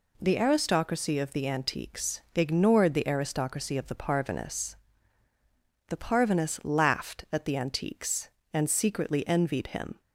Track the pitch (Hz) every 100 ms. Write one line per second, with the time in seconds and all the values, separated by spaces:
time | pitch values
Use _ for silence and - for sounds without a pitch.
0 | _ _ 185 165 247 302 - 170 160 170
1 | - 147 139 151 135 131 131 - - -
2 | - - _ - 156 165 202 226 180 147
3 | - 143 143 - 131 143 - 135 - 127
4 | - 139 127 78 - - - - _ _
5 | _ _ _ _ _ _ _ _ _ 165
6 | - 233 240 180 156 - - 151 151 127
7 | - - - 156 156 139 127 - - -
8 | - - - _ _ 156 151 - 220 202
9 | - 143 - 170 170 131 - - - -
10 | _